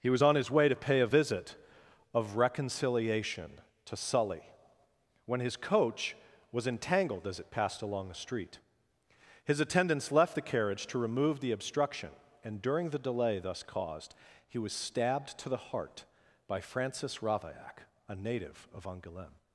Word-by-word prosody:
He 125 - +1
was 125 +2 +5
on 145 0 +9
his 130 -4 +2
way 150 0 +7
to 130 - +3
pay 135 0 +3
a 120 - +5
visit 150 +4 +3 0.6
of 110 -3 0
reconciliation 120 -4 0 0.2
to - - -9
Sully, - - 0 0.8
when 125 +1 -1
his 125 -1 -2
coach 190 - +2 0.4
was 120 +1 -1
entangled 170 - +1
as 95 -3 -5
it - - -16
passed - - -2
along 100 -2 -5
the 90 - -14
street. - - -7 0.8
His 145 -1 +2
attendants 155 -3 +3
left 160 +3 +6
the 150 - -2
carriage 105 -6 -1
to 130 - -3
remove 135 +6 +1
the 130 -4 -1
obstruction, 145 +7 -1 0.3
and 105 -3 -9
during 160 +6 0
the 150 - -2
delay 120 -6 0
thus 95 0 -6
caused - - -7 0.3
he - - -8
was 105 -3 -4
stabbed 130 +3 -1
to - - -8
the - - -5
heart - - -6 0.4
by - - -3
Francis 130 +2 -4
Ravaillac, 110 -1 -5 0.2
a 105 - -10
native 115 +5 -6
of 100 - -15
Angoulême. 90 -2 -13
125 Hz, 160 wpm, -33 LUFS, 110-145 Hz, 0.8 s, on